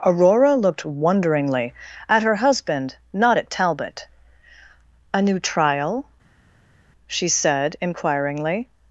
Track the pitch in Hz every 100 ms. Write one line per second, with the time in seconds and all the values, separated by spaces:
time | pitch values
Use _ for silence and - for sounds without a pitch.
0 | 190 175 180 220 285 269 196 156 156 143
1 | 160 196 170 151 143 127 120 - - -
2 | - 220 220 208 262 269 - 143 262 -
3 | _ 196 240 202 - - 180 147 110 -
4 | - _ _ _ - - - _ _ _
5 | _ 196 202 190 - 180 151 143 151 240
6 | - _ _ _ _ _ _ _ _ _
7 | _ - 175 - 165 139 143 - 180 165
8 | 165 143 143 147 156 196 254 _ _